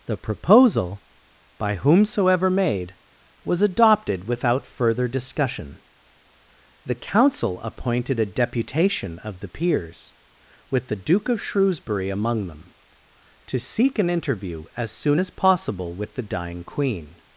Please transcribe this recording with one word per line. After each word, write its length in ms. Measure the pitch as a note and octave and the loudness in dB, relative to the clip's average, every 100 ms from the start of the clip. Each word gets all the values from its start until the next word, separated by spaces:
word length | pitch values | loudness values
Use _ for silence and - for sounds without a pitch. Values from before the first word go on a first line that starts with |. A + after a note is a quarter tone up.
| - | -6
The 100 | G#2+ | -6
proposal, 840 | - G#2 - A3+ B3+ B2+ F2+ G2+ _ _ _ _ _ _ | -4 -6 6 6 8 2 -2 -8 _ _ _ _ _ _
by 160 | G#2 | -4
whomsoever 760 | F#2+ C3 F3 G#3 - F#3 F3+ F#3 | 0 4 6 4 2 2 4 2
made, 460 | F#3 F#3 G2 F2+ - _ _ _ _ | 2 0 0 -4 -12 _ _ _ _
was 180 | E3 E3+ | -4 0
adopted 640 | G3+ F3+ A3+ G#3+ - F#2 F#2+ | 2 4 6 4 2 -4 -2
without 380 | A#2+ B2+ B2 | -2 2 0
further 420 | - - A#2 A2+ B2 | -2 0 0 2 -2
discussion. 720 | B2+ - - C#3+ - D2 C#2+ _ _ _ _ _ _ _ _ _ _ | -2 -4 -2 -2 -4 -12 -14 _ _ _ _ _ _ _ _ _ _
The 120 | C#3 | -8
Council 680 | B2 - G#3 C4+ - G#2 F2+ | -8 -2 2 2 2 -4 -2
appointed 580 | A2 - B2+ A#2+ B2 A#2 | -8 -6 -2 -2 0 -2
a 60 | |
deputation 920 | G#2 A2 A#2+ A#2+ A2+ D3 F#3+ - F#2 D#2+ | 0 0 -2 -2 -4 0 0 0 -6 -8
of 220 | A2 F#2 | -10 -10
the 60 | F#2 | -12
Peers, 680 | - F3 C3 E2 - - _ _ _ _ - _ | -4 0 0 -2 -12 -16 _ _ _ _ -20 _
with 180 | C3 - | -4 -2
the 80 | G2+ | -6
Duke 320 | A#2+ G3+ G#3 | 0 0 2
of 140 | A3+ | -4
Shrewsbury 680 | - G3+ G3 F3 - G#2 F#2+ | -2 0 2 0 -4 -2 -2
among 380 | F#2+ A2 A#2 F#2+ | -2 0 -2 -4
them, 280 | D2+ D#2 _ _ _ _ _ _ _ - | -10 -18 _ _ _ _ _ _ _ -6
to 120 | B2+ | -4
seek 400 | - - C4 C4 | -2 0 0 2
an 100 | F3 | 0
interview 560 | F3 - G#2+ F#2+ E2 D#2 - | 0 -2 -4 -4 -8 -10 -8
as 160 | A#2 | -6
soon 280 | - D3 D3 | -2 0 0
as 140 | F#3 | 0
possible 640 | - F#3+ F#3 - F#2 F2 F2 | 0 2 2 -2 -6 -6 -6
with 180 | G#2 | -6
the 80 | - | -6
dying 420 | G#2+ F#2+ F2 F2 | -6 -6 -4 -8
Queen. 560 | E2+ - C#3 F#2+ D2+ E2 _ | -8 -4 -2 -2 -8 -20 _